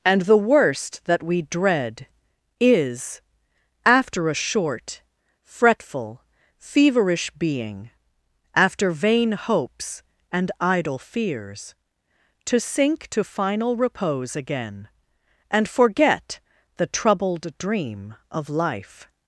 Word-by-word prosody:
And 190 Hz, +1 st, +4 dB
the 215 Hz, +4 st, +7 dB
worst 210 Hz, -, +2 dB
that 170 Hz, 0 st, +1 dB
we 175 Hz, +2 st, -2 dB
dread 140 Hz, -, -1 dB, 0.5 s
is, 150 Hz, -, +2 dB, 0.6 s
after 240 Hz, -9 st, +5 dB
a -, -, -1 dB
short, 135 Hz, -, -3 dB, 0.4 s
fretful, 135 Hz, -, 0 dB, 0.3 s
feverish 245 Hz, -, +3 dB
being, 120 Hz, -9 st, -6 dB, 0.6 s
after 190 Hz, +1 st, +4 dB
vain 220 Hz, +7 st, +2 dB
hopes 205 Hz, +3 st, -4 dB, 0.3 s
and 185 Hz, +2 st, -2 dB
idle 175 Hz, -7 st, 0 dB
fears, 115 Hz, -, -7 dB, 0.7 s
to 240 Hz, -1 st, +2 dB
sink 295 Hz, +6 st, -1 dB
to 210 Hz, -3 st, -1 dB
final 210 Hz, +6 st, -2 dB
repose 155 Hz, -, -3 dB
again, 115 Hz, -8 st, -7 dB, 0.6 s
and 215 Hz, +1 st, +2 dB
forget 250 Hz, +4 st, +2 dB, 0.4 s
the -, -, -1 dB
troubled 180 Hz, -, 0 dB
dream 115 Hz, -, -5 dB, 0.2 s
of 155 Hz, -2 st, -7 dB
life!... 150 Hz, -, -5 dB
175 Hz, 100 wpm, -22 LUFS, 135-220 Hz, 0.7 s, the